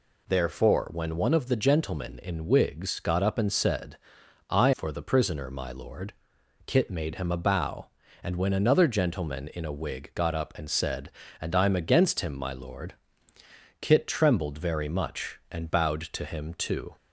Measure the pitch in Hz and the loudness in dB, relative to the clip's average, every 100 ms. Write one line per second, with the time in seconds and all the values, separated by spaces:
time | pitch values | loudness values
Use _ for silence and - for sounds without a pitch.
0 | _ _ - 92 85 - 110 82 - 82 | _ _ 0 2 2 4 4 4 0 -4
1 | 80 80 104 156 123 117 120 151 123 80 | -2 0 2 2 0 0 4 2 0 -6
2 | 60 62 - 82 80 135 98 73 92 - | -6 -10 -6 -4 2 4 4 -2 -8 -4
3 | - 85 101 - 104 - 101 73 - - | 0 2 2 2 0 2 0 0 -6 -16
4 | _ - - _ _ 95 127 135 85 76 | _ -20 -20 _ _ 4 4 2 -2 -6
5 | - 131 113 76 65 65 64 65 64 80 | 2 2 2 -2 -6 -6 -8 -8 -10 -8
6 | 101 _ _ _ _ _ - 131 - 85 | -10 _ _ _ _ _ 0 0 2 -4
7 | 80 - 87 87 98 95 71 - - _ | -4 -2 -2 0 2 2 0 -6 -14 _
8 | _ - 87 87 98 95 104 147 165 101 | _ -10 -6 -2 0 2 4 6 4 4
9 | 90 90 80 67 73 87 80 71 76 65 | 0 -2 -4 -4 -6 -6 -6 -4 -6 -6
10 | 69 - 82 78 78 - 76 - 78 67 | -8 -2 0 0 -6 -8 -6 -2 -2 -4
11 | 73 - - - 82 90 101 92 82 139 | -8 -18 -20 -10 -2 2 4 2 4 4
12 | 185 - 85 69 65 65 65 64 - - | 4 0 -4 -4 -6 -6 -10 -10 -12 -12
13 | _ _ _ _ - - - _ - 151 | _ _ _ _ -20 -20 -20 _ 4 4
14 | - - 151 104 76 71 87 78 76 90 | 4 2 4 4 0 -2 -2 -2 -2 -2
15 | 82 - - - _ 82 82 87 80 78 | -2 -6 -10 -12 _ -8 0 2 2 0
16 | 80 - 80 80 76 82 - 78 - - | -6 -8 -6 -6 -6 -8 -4 -4 -4 -14
17 | _ | _